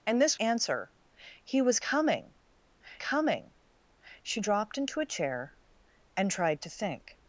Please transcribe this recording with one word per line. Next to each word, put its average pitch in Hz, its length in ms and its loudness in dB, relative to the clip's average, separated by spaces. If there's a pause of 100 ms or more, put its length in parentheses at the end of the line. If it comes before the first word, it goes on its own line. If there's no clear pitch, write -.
And 233 160 4
this 302 180 4
answer: 226 520 -2 (520)
he 269 180 2
was 247 180 4
coming 262 560 0 (640)
coming. 202 560 -2 (680)
She - 180 -4
dropped 208 380 0
into 277 220 -4
a 311 60 -2
chair, 135 500 -4 (600)
and 196 140 2
tried 160 320 0
to 170 80 -12
think. - 480 -8 (100)